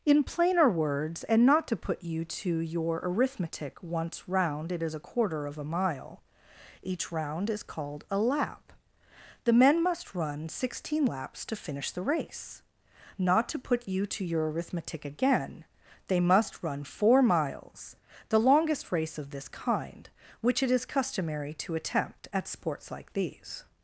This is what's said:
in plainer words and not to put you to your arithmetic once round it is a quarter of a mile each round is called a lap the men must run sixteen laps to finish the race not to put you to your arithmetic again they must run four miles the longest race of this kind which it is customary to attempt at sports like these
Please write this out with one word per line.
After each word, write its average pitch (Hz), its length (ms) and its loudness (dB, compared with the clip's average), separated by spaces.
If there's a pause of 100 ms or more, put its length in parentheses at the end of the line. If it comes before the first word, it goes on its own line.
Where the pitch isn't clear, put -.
in 294 200 6
plainer 349 460 4
words 156 560 0
and 226 200 6
not 294 220 4
to 226 80 0
put - 280 -4
you 165 220 -2
to 170 320 -2
your 165 460 -2
arithmetic 180 800 -2
once 165 440 -6
round 165 440 0
it 170 100 -2
is 160 140 -2
a 156 40 -8
quarter 160 460 -2
of 147 140 -6
a 147 40 -6
mile 165 600 -4 (580)
each - 300 -6
round 160 400 -2
is 208 100 -4
called 147 480 -8
a 196 80 0
lap 247 560 -2 (680)
the 233 100 4
men 269 280 8
must 339 340 -2
run 156 340 -4
sixteen - 560 -2
laps 139 440 -2
to 208 100 -4
finish 139 340 -6
the 180 120 -6
race - 600 -6 (540)
not 185 340 2
to 269 80 -6
put 247 300 0
you 190 180 0
to 202 180 -6
your 160 260 0
arithmetic 165 560 -6
again 147 580 0 (440)
they 180 120 2
must 185 420 4
run 143 220 -4
four 247 380 4
miles 160 720 0 (340)
the 220 100 4
longest 294 520 4
race 160 260 -2
of 143 120 -10
this 143 180 -10
kind - 600 -4 (300)
which 247 220 2
it 247 80 0
is 254 140 2
customary 151 680 -4
to - 200 -6
attempt - 580 -4
at 190 160 -2
sports - 420 -6
like 139 220 -12
these - 520 -6 (180)